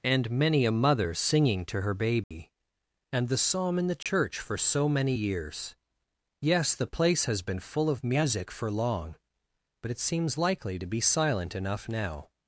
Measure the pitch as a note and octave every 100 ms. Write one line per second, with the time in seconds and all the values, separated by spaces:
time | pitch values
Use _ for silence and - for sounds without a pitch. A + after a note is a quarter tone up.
0 | B2+ C3 A#2 B2 D#3 D3+ A#2 A2+ C#3 C3
1 | F2 D#2+ - D3+ C#3+ F#2+ F2 G2+ G2+ F#2+
2 | A2+ A#2 G2+ E2 - _ _ _ _ _
3 | _ B2+ B2 B2+ - F#3 F#3 F3+ F3+ F3
4 | - F#3+ A#2 - - G#2 - C#3+ D3 C#3+
5 | C3+ B2+ G#2 F#2 D#2 - - - _ _
6 | _ _ _ _ D3 F3 D#3+ - A#2+ -
7 | E3+ E3+ - G#2 F#2 F#2 - D3+ D#3 C3+
8 | A#2+ C3+ D3+ G#2+ F#2 - A2+ G#2 A#2+ G2+
9 | E2 D#2 _ _ _ _ _ _ A2+ A#2
10 | - E3 E3 D3 F3 F#3 G#2 F#2 F2+ A2+
11 | - D#3+ D#3 G#2+ F2+ F#2+ F#2+ G#2 - A2
12 | G2 D2+ - _